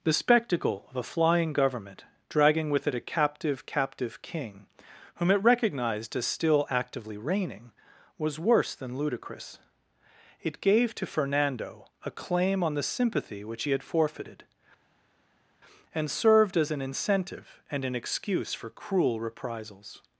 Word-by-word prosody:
The 160 - +3
spectacle 205 - +3
of 130 - -21
a 125 - -2
flying 165 +2 +2
Government 125 -9 -1 0.2
dragging 150 0 +4
with 145 +1 0
it 145 - +1
a 120 - -3
captive 150 -2 -1
captive 135 -4 -3
king, 110 - -8 0.5
whom 175 +1 +1
it 195 0 +4
recognized 135 - +2
as 120 - -1
still 150 -3 +2
actively 110 -4 -3
reigning, 150 - -3 0.5
was 155 -1 -3
worse 225 +8 +3
than 130 -1 -8
ludicrous; 145 -4 -6 0.8
it - - -5
gave 225 +4 +4
to - - -4
Fernando 140 -3 -1 0.2
a - - -4
claim 185 +1 0
on 160 -3 0
the 145 - -1
sympathy 145 - -1
which 115 +3 -5
he 145 - -1
had 135 0 +1
forfeited, 155 -2 -2 1.5
and 155 -1 -2
served 220 +1 +5
as 155 -2 +3
an 150 -2 -2
incentive 180 +8 -3
and 140 -2 -3
an 130 -1 -2
excuse 180 - -2
for 115 - -9
cruel 170 -10 0
reprisals. 110 -3 -8
150 Hz, 145 wpm, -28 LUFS, 125-175 Hz, 1.5 s, served